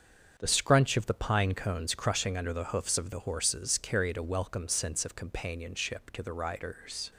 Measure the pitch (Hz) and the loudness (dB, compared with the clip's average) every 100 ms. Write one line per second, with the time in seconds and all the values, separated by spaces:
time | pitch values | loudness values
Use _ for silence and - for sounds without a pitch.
0 | - - - - - - - 139 135 - | -20 -20 -20 -6 0 2 8 6 8 2
1 | - - - 107 95 92 104 82 82 - | 0 -2 2 4 4 2 0 -2 -2 0
2 | 113 95 98 92 85 85 82 95 - - | 0 0 0 0 -2 -2 -2 -2 0 -2
3 | 85 90 - 82 - - - - - 107 | -2 -6 -4 0 0 0 -2 -2 2 2
4 | 90 85 82 92 92 - 85 - 90 82 | 2 0 0 -2 0 -4 -2 -2 0 -2
5 | - - 85 - 92 82 82 95 - - | -4 -6 -8 -4 -4 -6 -6 -4 -4 -6
6 | - - - 82 82 87 85 - - - | -8 -8 -6 -2 -2 -2 -6 -8 -10 -8
7 | - | -8